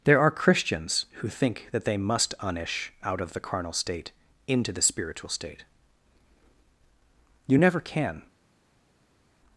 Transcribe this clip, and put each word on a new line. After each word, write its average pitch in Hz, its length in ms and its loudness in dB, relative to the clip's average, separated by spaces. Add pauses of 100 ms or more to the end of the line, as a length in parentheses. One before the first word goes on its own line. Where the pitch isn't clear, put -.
There 143 160 6
are 156 120 6
Christians - 720 2 (120)
who 113 120 -6
think - 420 -2
that 113 140 -2
they 107 120 0
must 104 420 0
unish 85 500 -6 (140)
out 95 180 -4
of 85 120 -6
the 92 60 -6
carnal 87 340 -6
state - 380 -6 (360)
into 123 260 0
the 92 80 -4
spiritual - 480 -2
state. - 340 -10 (1800)
You 135 100 6
never 175 240 6
can. 95 420 -4 (1300)